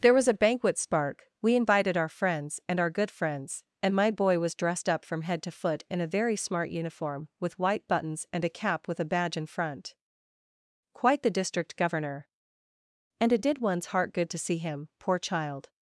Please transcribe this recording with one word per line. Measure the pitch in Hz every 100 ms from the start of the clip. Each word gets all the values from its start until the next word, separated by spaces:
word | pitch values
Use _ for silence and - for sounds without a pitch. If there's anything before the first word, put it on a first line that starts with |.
There | 240
was | 254 254
a |
banquet; | 214 214 247 202 -
spark | - 165 143 - _ _
we | 220
invited | 247 220 202 196
our | 175 160
friends | - 190 160 147 - -
and | 180
our | 175
good | 165 208
friends, | - 160 143 135 - _ _
and | 190
my | 196 214
boy | 208 190 175
was | 170
dressed | - 170 175 -
up | 160
from | - 165
head | 160 170
to | 170
foot | - 180 151 -
in | 180
a | 165
very | 196 233
smart | 208 - 175 170
uniform, | 170 165 - 156 143 151 _
with | 175 -
white | 185 214 -
buttons | 175 160 156 -
and | 170
a | 165
cap | - 214 170 -
with | 170
a |
badge | 165 175 175 165
in |
front, | 156 - 160 135 - _ _ _ _ _ _ _ _ _ _
quite | - 240 285
the | 233
district | 185 185 180 165
governor! | - 170 160 147 139 - _ _ _ _ _ _ _ _ _
And | 233
it | 240
did | 277 285
one's | 226 175 -
heart | 190 185
good | 180 170
to | 165
see | - 170
him, | 165 143 151 _
poor | - 180
child | - 170 151 139 - _